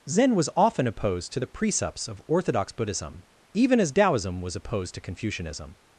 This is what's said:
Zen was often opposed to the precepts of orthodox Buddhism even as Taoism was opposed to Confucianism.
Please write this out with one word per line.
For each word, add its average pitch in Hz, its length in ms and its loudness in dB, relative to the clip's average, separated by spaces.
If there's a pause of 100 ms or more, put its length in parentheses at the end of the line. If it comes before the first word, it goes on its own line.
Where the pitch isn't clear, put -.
Zen 233 260 4
was 151 200 2
often 175 320 2
opposed 95 460 -2
to 135 60 -4
the 123 100 -4
precepts - 600 -4
of 101 200 -12
orthodox 143 440 0
Buddhism 90 540 -6 (280)
even 247 260 4
as 160 120 2
Taoism 110 500 2
was 90 140 -6
opposed 92 380 -6
to - 80 -12
Confucianism. 82 760 -8 (220)